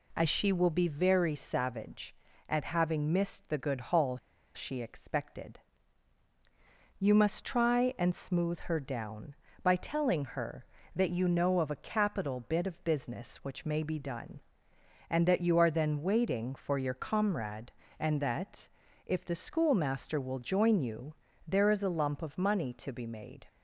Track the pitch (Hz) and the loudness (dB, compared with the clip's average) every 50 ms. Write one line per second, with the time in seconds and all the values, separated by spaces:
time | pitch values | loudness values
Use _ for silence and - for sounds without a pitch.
0 | _ _ - 180 170 160 - - - 202 196 170 180 175 156 175 175 165 143 143 | _ _ -2 0 0 0 0 0 2 2 2 4 2 2 4 2 0 0 0 2
1 | 180 185 190 185 175 165 151 - - - - 139 127 127 120 117 - - 120 - | 4 4 4 4 4 2 0 -4 -6 -4 -2 0 0 -2 -4 -6 -10 -10 -12 -14
2 | - - - - _ - - - _ - 156 156 - - 156 170 165 151 160 151 | -14 -14 -16 -20 _ -20 -20 -20 _ -2 -2 -2 -2 0 0 0 2 2 0 0
3 | 147 151 165 185 196 - - - _ _ 156 143 - 147 139 127 120 - - 170 | 0 2 2 2 2 0 -4 -10 _ _ -4 -2 0 -2 -2 -2 -2 2 2 2
4 | 147 127 127 127 _ _ _ _ _ _ _ - - - 139 123 117 - - - | 2 2 -2 -6 _ _ _ _ _ _ _ -12 -8 -6 -6 -6 -6 -8 -10 -16
5 | - - - 147 - - _ - - - 113 - _ _ _ _ _ _ _ _ | -10 -4 -4 -4 -4 -4 _ -12 -12 -12 -14 -18 _ _ _ _ _ _ _ _
6 | _ _ _ _ _ _ _ _ _ - _ _ _ - - _ _ _ _ - | _ _ _ _ _ _ _ _ _ -20 _ _ _ -20 -20 _ _ _ _ 0
7 | 196 202 208 208 208 208 - - - - - 240 240 240 240 247 247 254 - - | 4 6 6 6 6 4 2 -4 -8 -2 0 2 2 4 4 4 2 2 0 0
8 | 175 180 180 - - - 180 175 170 170 170 - - - 170 156 139 - 135 117 | 0 0 0 -2 -4 0 0 0 2 0 -2 -4 -2 -2 -2 -2 0 -2 -4 -4
9 | 110 104 107 107 113 - 143 - _ - - - - 180 185 180 - - - 302 | -4 -6 -8 -10 -10 -12 -14 -18 _ -20 -20 0 2 2 2 2 0 -4 -2 0
10 | 302 262 185 151 139 - - 135 117 117 - 131 - - - - - - - 156 | 2 2 2 0 0 -4 -4 -4 -4 -4 -6 -12 -16 -18 -20 -20 -20 -8 0 0
11 | 190 - 175 175 185 175 175 170 175 185 185 180 160 139 147 - - - - 220 | 0 0 2 2 2 2 4 2 2 2 2 2 2 0 -2 -6 -6 -4 0 0
12 | 208 208 - 202 160 147 127 127 123 - 160 170 175 190 165 - - 165 160 139 | 0 0 0 -2 -4 -2 -4 -6 -4 -2 -2 0 0 -2 -6 -4 -2 0 0 0
13 | - - 117 101 120 - - - - 139 - - - 151 151 156 160 147 160 151 | -2 -6 -8 -8 -8 -10 -14 -10 -10 -8 -10 -6 -4 -2 -2 -2 -2 -2 -4 -4
14 | 135 139 123 117 - - - - _ _ _ _ _ _ _ _ - - - - | -4 -6 -8 -8 -8 -12 -14 -16 _ _ _ _ _ _ _ _ -20 -20 -20 -20
15 | - - 151 170 170 170 180 - 170 175 170 170 170 170 147 160 156 151 151 143 | -6 0 2 4 6 6 4 4 4 4 6 6 6 4 4 2 2 2 0 0
16 | 147 185 208 233 240 - 135 110 113 127 135 - - - 143 139 131 127 127 - | 0 2 2 2 2 2 0 -2 -2 -6 -6 -8 -4 -2 -2 0 0 -2 -4 -6
17 | - - 220 214 214 208 175 127 110 104 104 110 120 - _ - - - - - | -4 -2 0 0 0 0 0 -2 -4 -6 -8 -10 -12 -14 _ -20 -20 -20 -10 -4
18 | 151 156 151 143 143 127 117 139 190 _ - - - - _ _ _ - - _ | 0 0 0 2 0 0 0 -2 -4 _ -10 -18 -18 -18 _ _ _ -20 -20 _
19 | _ - 180 175 - - 170 - - - - 320 330 320 262 185 151 135 135 131 | _ -4 -4 -4 -2 -4 -4 -4 -4 -4 0 2 2 4 4 2 2 0 -2 -4
20 | - - - 143 131 131 131 131 123 - 190 196 220 226 220 185 135 117 110 110 | -4 -4 -4 -2 -2 -2 -6 -6 -4 -2 2 2 4 4 4 4 2 -2 -4 -6
21 | 123 151 - _ _ _ _ _ - 160 165 196 202 208 214 196 202 190 175 160 | -10 -12 -14 _ _ _ _ _ -6 0 2 4 4 4 2 2 0 -2 0 0
22 | 147 147 147 - 170 147 - - 185 196 208 202 156 127 123 - - 147 120 127 | 0 0 0 -2 -6 -6 -4 -2 0 0 0 0 -2 -4 -6 -6 -8 -8 -6 -6
23 | 120 113 117 107 107 101 - - - - _ _ | -8 -6 -8 -10 -10 -12 -14 -16 -18 -20 _ _